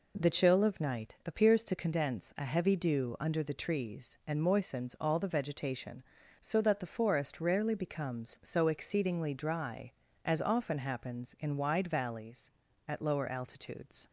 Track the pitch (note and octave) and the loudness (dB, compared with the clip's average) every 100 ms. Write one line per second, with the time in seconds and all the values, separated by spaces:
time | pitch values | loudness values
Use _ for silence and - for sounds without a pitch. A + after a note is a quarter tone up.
0 | _ - E3 - F3+ F#3 G#3 - D3 A#2+ | _ 2 2 6 6 8 4 2 -2 -2
1 | A2 - - - A3 A3+ - F#3 E3 D#3+ | -8 -10 -12 4 6 6 2 -2 0 0
2 | D3 A2+ - - C3+ D#3 F3 F#3 E3+ C#3+ | 0 -2 -6 -8 0 2 2 2 2 2
3 | B2 - D#3+ D#3 D3 C#3 - D#3 A2+ A2 | 0 -2 -2 0 -2 -4 -2 -2 -4 -8
4 | - - - D3+ E3 G3+ F#3 B2+ B2 - | -12 -12 -4 0 2 2 0 -4 -6 -4
5 | D#3 D#3+ F#3+ D#3 C3+ C#3+ C#3 C3 - - | 0 0 0 -2 -2 -4 -4 -4 -8 -14
6 | - _ - - - A3 G#3+ G3+ F3 - | -18 _ -20 -16 0 2 2 0 -2 0
7 | A3+ D3+ C#3+ - E3 F#3+ A3 A3 F3+ - | 2 2 0 -2 0 2 0 -2 -4 -4
8 | C#3 A#2 A2+ - - F3 D#3+ D#3 - G3+ | -4 -4 -6 -10 -2 2 4 2 0 0
9 | F#3 F3 D#3 C3+ D#3 E3 C3+ A#2 A#2 _ | 2 0 -2 -2 -2 -2 -4 -8 -14 _
10 | _ _ - D#3+ - A#3 - D3 C3 B2 | _ _ -2 0 2 0 0 -2 -2 -4
11 | B2+ A#2+ B2 - D3+ C#3+ C#3+ E3 F3 D#3+ | -6 -8 -8 -6 -4 0 0 0 0 -2
12 | B2 A2+ A2 B2 - _ _ _ - D3 | -2 -6 -10 -14 -14 _ _ _ -8 -2
13 | D3+ C#3+ C3 B2+ B2+ - - - - - | 0 0 0 -4 -6 -8 -10 -10 -10 -12
14 | - | -10